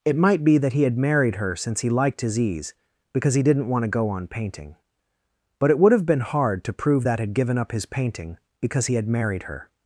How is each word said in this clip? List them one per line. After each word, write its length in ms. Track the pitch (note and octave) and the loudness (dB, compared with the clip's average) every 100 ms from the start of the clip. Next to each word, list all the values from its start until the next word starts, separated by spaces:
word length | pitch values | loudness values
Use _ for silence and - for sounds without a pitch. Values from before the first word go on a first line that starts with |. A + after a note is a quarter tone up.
It 120 | D#3 | 0
might 280 | D3 F#3 F#3 | 2 2 4
be 140 | D3+ D3+ | 4 4
that 160 | C3+ | 4
he 100 | C3+ | 2
had 140 | C#3 A#2+ | 2 2
married 380 | C#3 D3+ B2 | 2 2 2
her 200 | G2+ G2 | 0 -4
since 260 | F2+ A#2+ G#2+ | -4 -6 -4
he 80 | A#2+ | -2
liked 320 | A#2+ C#3 - | 0 0 -2
his 180 | A#2 A2 | -4 -2
ease 340 | A2+ D#2+ D2 _ _ _ _ | -2 -2 -8 _ _ _ _
because 220 | C3+ C#3+ | -2 0
he 80 | C3 | 2
didn't 260 | C3+ C#3+ A#2+ | 2 2 0
want 140 | B2 | -2
to 60 | A2+ | 0
go 200 | A#2 A2 | -2 -2
on 180 | F#2+ F2+ | -4 -8
painting; 480 | A#2 G#2 - D2 D#2+ _ _ _ _ _ _ _ _ | -8 -8 -10 -16 -20 _ _ _ _ _ _ _ _
but 100 | C#3+ | 2
it 80 | D3 | 6
would 140 | G3 | 6
have 140 | A#3 | 6
been 160 | E3 D3 | 2 0
hard 420 | A#2 D3+ B2+ F#2+ | 0 0 0 -2
to 100 | - | -6
prove 320 | - D3+ C#3 | -4 0 2
that 160 | B2 A2+ | 0 -2
had 140 | A2 | -2
given 240 | G2+ B2 B2 | -2 0 -2
up 140 | A#2 | -2
his 140 | A2+ | -6
painting 520 | - - B2+ - E2 E2+ _ _ | -6 -4 -4 -6 -12 -14 _ _
because 260 | A#2+ C#3 | -4 -2
he 80 | A#2+ | 0
had 140 | A#2+ A2 | -2 0
married 360 | A#2 A2+ F#2 | -2 -2 -4
her. 260 | - C#2+ - _ | -8 -14 -14 _